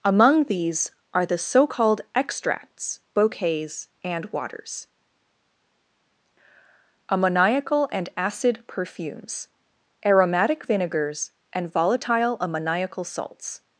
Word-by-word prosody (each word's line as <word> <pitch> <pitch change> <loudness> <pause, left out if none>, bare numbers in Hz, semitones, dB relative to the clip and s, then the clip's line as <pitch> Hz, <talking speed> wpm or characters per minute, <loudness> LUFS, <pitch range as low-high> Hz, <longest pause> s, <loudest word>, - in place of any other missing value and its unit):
Among 230 +10 +7
these 170 - -1 0.2
are 180 -1 +2
the 175 - 0
so 260 - +5
called 220 -6 +2
extracts, 265 +3 -3
bouquets, 170 -8 0 0.2
and 170 -1 -4
waters. 215 - -7 2.2
Ammoniacal 195 +10 +3
and 185 -2 -4
acid 225 +5 0
perfumes: 185 -4 -7 0.6
aromatic 195 - +4
vinegars 155 -8 -1 0.2
and 175 -2 -4
volatile 235 +7 +2
ammoniacal 175 +2 -2
salts. 175 - -8
190 Hz, 85 wpm, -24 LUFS, 175-230 Hz, 2.2 s, Among